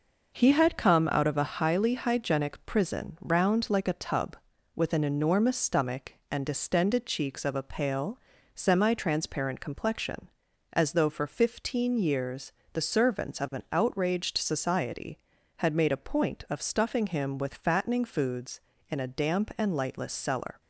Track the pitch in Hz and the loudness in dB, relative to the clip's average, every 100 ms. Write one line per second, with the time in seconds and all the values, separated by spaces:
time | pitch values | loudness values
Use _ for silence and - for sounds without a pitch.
0 | _ _ _ - 247 285 330 - 208 165 | _ _ _ 4 6 6 4 4 4 4
1 | 160 - 147 147 147 - 160 175 226 247 | 4 2 2 0 -2 0 0 2 2 0
2 | 247 240 - 151 147 - - 220 175 - | 0 -2 0 0 0 -8 -2 0 0 -2
3 | - 156 143 170 190 226 - 196 190 - | -8 -12 0 2 4 2 2 0 0 -4
4 | - 135 - - _ _ _ - 165 160 | -2 -2 -2 -8 _ _ _ -2 0 2
5 | 147 143 151 190 233 254 - 156 127 127 | 2 2 2 4 2 0 0 0 0 -6
6 | - _ _ 143 139 143 - 175 190 240 | -10 _ _ -4 -2 -4 0 2 2 0
7 | - - 143 - 143 135 135 - 143 135 | -2 -4 -4 -2 -4 -4 -6 -4 -2 -2
8 | 156 254 _ _ _ - - 180 214 233 | -4 -8 _ _ _ -4 2 4 4 0
9 | 175 151 - - 135 131 - 139 220 220 | 0 -2 -2 -4 -4 -4 -8 -4 -4 -4
10 | - - - _ _ _ _ - 151 170 | -6 -8 -14 _ _ _ _ 0 2 2
11 | 151 - 147 - 233 - - 247 247 247 | 2 0 -6 2 0 0 -6 -2 0 2
12 | 170 135 127 131 - _ _ 160 - 214 | 2 0 -2 -6 -12 _ _ -4 0 2
13 | 247 196 - - 139 135 - 160 233 - | 2 2 -6 -6 -6 -6 -2 0 0 0
14 | 180 180 - - - 156 - 180 120 - | -2 0 -2 -4 -2 -2 0 0 -2 -6
15 | - - _ _ _ - 170 156 156 135 | -10 -12 _ _ _ -2 0 2 2 0
16 | - 294 202 - - 151 - - 226 240 | -2 0 0 -4 -8 -6 -2 -2 0 0
17 | 208 160 139 135 139 - - 170 - 247 | -2 -2 -2 -2 -6 -2 0 0 0 -2
18 | 240 - 131 123 127 - _ _ _ 143 | -2 -2 -2 -4 -10 -16 _ _ _ -6
19 | 127 131 151 180 214 - 214 156 131 - | -4 -2 0 0 -2 -2 -2 0 -4 -4
20 | 127 - - 131 - - | -8 -6 -2 -2 -4 -12